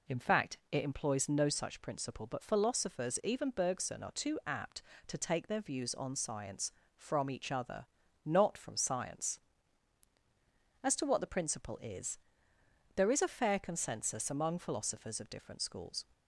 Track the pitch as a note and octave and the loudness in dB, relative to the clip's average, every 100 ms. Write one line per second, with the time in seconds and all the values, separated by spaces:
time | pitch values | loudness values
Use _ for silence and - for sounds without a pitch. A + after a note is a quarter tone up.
0 | - B2+ - E3+ - - _ D3 C#3+ - | -2 -2 4 4 4 -8 _ 0 0 0
1 | D3 C3+ - D3 D3 - - - - A2 | 2 2 4 4 4 4 -4 -6 -10 -6
2 | - - A2 C3+ - G#3+ G#3+ - G3 - | -8 -8 -6 -8 0 4 4 2 -4 -4
3 | B2 D3+ F#3+ B3+ C#4+ A3 F3+ F#3 - - | -4 -2 -2 0 0 2 0 0 -4 -6
4 | G2+ - D4 D4+ - B2+ G2 - - - | -6 -4 -2 -2 -4 -6 -6 -12 -16 -20
5 | - D#3 - E3+ - G#3+ G#3 C3 A#2+ - | -10 -6 0 0 0 -4 -2 -4 -4 -4
6 | C3+ C3+ - G#2+ G2+ F#2+ - _ _ _ | -4 -4 -4 -4 -8 -6 -6 _ _ _
7 | - D3+ C3+ B2+ - C3+ A#2+ - - _ | 0 0 2 -2 -2 -2 -2 -10 -12 _
8 | _ _ D3+ E3+ G#3 - - G#2+ - B2+ | _ _ 4 6 6 2 -6 -2 0 0
9 | A2 - - - _ _ _ _ _ _ | -2 -4 -6 -6 _ _ _ _ _ _
10 | - _ _ _ _ _ _ _ C4 - | -20 _ _ _ _ _ _ _ 0 2
11 | C#4+ B3 F3+ G3 D#3 - - A2+ A#2 F#2 | 2 2 2 -2 -2 -4 -6 -8 -6 -6
12 | - - _ _ _ _ _ _ _ - | -8 -10 _ _ _ _ _ _ _ 4
13 | F#3+ C#4+ F#4 - A3+ G3 - E3+ - A2 | 4 6 2 2 2 2 0 -4 -2 -2
14 | - A2 - C#3+ D#3 F3 - A#2 - A2 | -2 -2 -2 0 2 0 -2 -2 -2 -4
15 | A2 A2 G#3+ G#2 - - - G2 F2 - | -6 -6 -6 -10 -10 -8 -6 -6 -6 -8
16 | - _ | -10 _